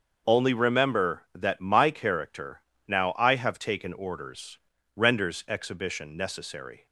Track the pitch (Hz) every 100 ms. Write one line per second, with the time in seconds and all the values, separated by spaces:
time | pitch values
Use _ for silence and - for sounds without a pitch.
0 | _ _ - 117 131 117 120 123 139 113
1 | 90 78 _ 90 101 - 95 107 151 151
2 | 110 87 71 - 69 - _ _ - 98
3 | 92 - 120 131 123 95 - 98 90 87
4 | 95 80 69 62 - - _ _ _ -
5 | 117 120 92 - - 104 - 87 92 -
6 | 76 78 95 - - 73 65 60 _